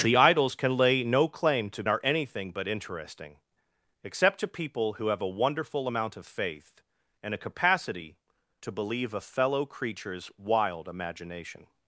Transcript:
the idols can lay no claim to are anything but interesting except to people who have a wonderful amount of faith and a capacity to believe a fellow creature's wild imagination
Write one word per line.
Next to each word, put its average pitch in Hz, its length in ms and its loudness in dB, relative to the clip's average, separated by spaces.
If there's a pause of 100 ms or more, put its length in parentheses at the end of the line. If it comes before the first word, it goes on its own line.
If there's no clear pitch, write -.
the 117 140 6
idols 143 380 8
can 131 220 2
lay 127 260 4
no 131 240 4
claim 135 440 0
to 110 160 -8
are 107 160 2
anything 131 480 -2
but 95 160 -6
interesting 82 680 -8 (680)
except - 360 0
to 208 80 -4
people 117 460 -4
who 110 140 -2
have 101 120 0
a 98 80 0
wonderful 135 600 -2
amount 113 320 -4
of 87 80 -16
faith 85 560 -8 (400)
and 107 120 -6
a 101 40 -4
capacity 107 800 -2 (420)
to 113 120 -8
believe 107 420 -4
a 98 80 -4
fellow 135 440 0
creature's 101 720 -8
wild 98 520 0
imagination 85 760 -10 (200)